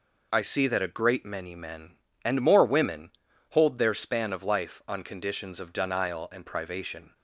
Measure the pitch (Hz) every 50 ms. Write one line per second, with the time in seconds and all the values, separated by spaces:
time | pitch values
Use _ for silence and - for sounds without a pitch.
0 | _ _ _ _ _ _ 110 113 104 - - 143 135 127 117 101 95 87 _ -
1 | 110 120 127 - - 107 101 98 92 90 87 87 82 80 82 80 80 80 - _
2 | _ _ _ _ _ 113 131 135 123 151 196 202 151 104 127 156 151 98 82 76
3 | 78 - _ _ _ _ _ _ _ _ - 160 160 151 127 120 120 113 104 -
4 | - - 120 117 113 101 98 87 92 98 104 98 87 82 - - _ - 101 95
5 | 90 - 107 92 90 101 98 - - 95 92 87 92 82 - 95 95 92 92 95
6 | 92 90 87 80 82 - - 92 82 - - 85 82 82 87 95 92 - - 82
7 | 82 76 _ _